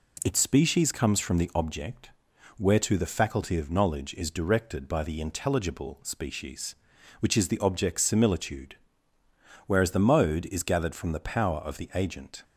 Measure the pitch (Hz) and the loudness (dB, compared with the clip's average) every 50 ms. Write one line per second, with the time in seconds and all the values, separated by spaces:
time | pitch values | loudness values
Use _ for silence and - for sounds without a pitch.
0 | _ _ _ - - 101 - - - - - 139 165 160 - 175 165 - - - | _ _ _ -4 -4 -2 0 0 0 4 4 4 4 6 4 2 2 2 0 2
1 | 127 107 104 - - - 92 85 85 - - 85 82 80 76 78 71 101 - - | 2 2 2 2 0 0 2 2 2 2 0 -2 -2 -2 -6 -8 -8 -10 -10 -14
2 | - - - _ _ _ _ _ - - - - 95 95 104 107 - - 107 87 | -20 -20 -20 _ _ _ _ _ -20 -20 -12 0 4 4 4 4 4 2 0 0
3 | 85 - - - 113 104 - 110 87 - 92 82 76 71 82 95 104 87 76 71 | 0 -2 0 0 0 0 0 -4 -2 0 -2 -2 -2 0 2 2 2 2 0 -4
4 | 69 69 - - 87 80 - 90 82 82 110 113 - - - 71 69 - 85 80 | -8 -10 -8 -6 -6 -6 -4 -4 0 0 0 0 0 -6 -10 -10 -6 -4 -4 -4
5 | 78 82 78 78 78 78 - - - 139 139 131 98 85 71 - 69 67 65 - | -4 -4 -6 -6 -6 -6 -8 -4 -4 -2 -2 -2 -2 -4 -6 -6 -10 -12 -12 -12
6 | _ - - _ 76 67 - - - 67 65 - - - - _ _ _ _ _ | _ -14 -10 _ -8 -8 -8 -10 -12 -12 -12 -10 -12 -12 -12 _ _ _ _ _
7 | - - - - - - - 117 98 - 117 - 104 98 90 87 104 90 - - | -20 -20 -8 -4 -2 0 2 2 2 0 -2 0 0 -2 0 0 -4 -4 -2 -2
8 | - - - 107 117 110 90 80 - - 71 67 65 - - _ _ _ _ _ | -2 2 2 4 4 2 2 -2 -4 -10 -10 -12 -12 -16 -20 _ _ _ _ _
9 | _ _ _ _ _ _ _ _ _ - - - - - 98 95 95 85 - 95 | _ _ _ _ _ _ _ _ _ -20 -20 -20 -4 2 4 4 4 4 4 4
10 | 98 120 147 160 107 78 76 85 87 - - 87 - - 92 85 82 82 82 - | 6 6 6 6 6 4 2 -2 -4 -4 -6 -6 -2 0 0 0 0 -2 -4 -4
11 | - 87 80 - - - - 117 110 92 80 76 - 76 78 - 85 - - 92 | -4 -4 -4 -4 -6 -4 -2 0 0 0 0 -2 -6 -8 -8 -8 -10 -4 -2 -2
12 | 95 92 - 71 67 - - - - _ _ | -2 -2 -4 -10 -14 -16 -18 -20 -20 _ _